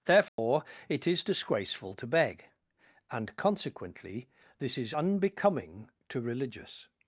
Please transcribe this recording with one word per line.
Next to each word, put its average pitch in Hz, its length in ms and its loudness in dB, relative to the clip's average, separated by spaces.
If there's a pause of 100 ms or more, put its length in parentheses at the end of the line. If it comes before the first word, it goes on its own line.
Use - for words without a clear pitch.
Therefore 156 580 4 (260)
it - 160 -2
is 175 180 2
disgraceful 101 680 -2
to - 140 -8
beg: 127 420 0 (600)
and 113 240 -6
consequently 113 920 -4 (300)
this 135 180 -2
is 117 200 -4
unbecoming 170 1000 0 (180)
to 131 120 -2
religious. 120 680 -6 (200)